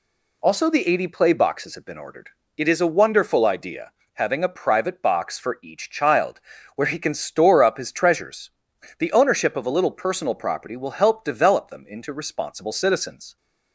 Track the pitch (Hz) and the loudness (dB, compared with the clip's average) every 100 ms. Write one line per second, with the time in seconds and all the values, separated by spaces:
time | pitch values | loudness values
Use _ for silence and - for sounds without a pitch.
0 | _ _ _ _ 165 202 320 302 170 180 | _ _ _ _ 0 2 2 2 2 0
1 | 180 - 175 139 85 - 90 - - 78 | -2 2 2 4 2 0 -14 -16 -16 -16
2 | 69 69 - _ _ - 151 160 175 160 | -16 -20 -20 _ _ -4 -2 0 0 2
3 | 220 208 - 139 110 92 90 65 55 _ | 2 2 2 2 2 0 -8 -14 -16 _
4 | _ - 107 139 180 - - 110 113 180 | _ -6 -2 -2 -4 -4 0 0 0 -2
5 | 107 87 87 - 127 - 82 78 - - | -2 0 -4 -8 -8 -8 -12 -16 -14 -2
6 | 147 139 67 - _ - - - 143 170 | 2 2 0 -8 _ -20 -14 -4 -4 -2
7 | 160 147 - - 170 165 117 - - - | -6 -6 -6 4 6 6 4 2 -12 0
8 | 175 160 69 - - _ _ _ - _ | 2 2 -4 -16 -20 _ _ _ -20 _
9 | 170 220 277 196 156 143 117 151 170 - | 0 2 2 2 -2 -2 -2 -2 -2 -2
10 | 185 185 143 104 98 78 - 123 135 131 | -6 -4 -4 -4 -4 -6 -8 -10 -10 2
11 | 208 220 - 113 175 180 - 71 67 107 | 2 2 -6 2 2 2 -2 -20 -14 -12
12 | 120 139 - - 76 - 101 - 190 180 | -10 -10 -8 -8 -8 -8 -10 -2 0 0
13 | - - - _ _ _ _ | -4 -12 -20 _ _ _ _